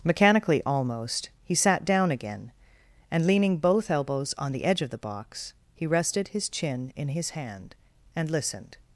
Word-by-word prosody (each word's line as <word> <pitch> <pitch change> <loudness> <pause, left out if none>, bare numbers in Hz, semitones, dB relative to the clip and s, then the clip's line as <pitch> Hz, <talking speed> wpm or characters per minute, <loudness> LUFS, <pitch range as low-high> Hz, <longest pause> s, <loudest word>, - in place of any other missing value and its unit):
Mechanically 195 -3 +5
almost 125 -4 -2
he 180 - -3
sat 180 +2 +4
down 190 -2 +4
again, 115 -3 -6 0.6
and 165 +1 +1
leaning 195 -1 +4
both 180 +4 +2
elbows 140 -2 -1
on 140 0 -4
the 130 - -5
edge 185 -1 +3
of 155 - -3
the 115 - -9
box, 105 -1 -10 0.2
he - - -5
rested 170 +4 +1
his 210 -1 -3
chin 130 -5 -5
in 145 0 -5
his 160 +2 -3
hand, 105 - -11 0.4
and 160 -1 -3
listened. 155 -6 -4
155 Hz, 170 wpm, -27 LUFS, 130-180 Hz, 0.6 s, Mechanically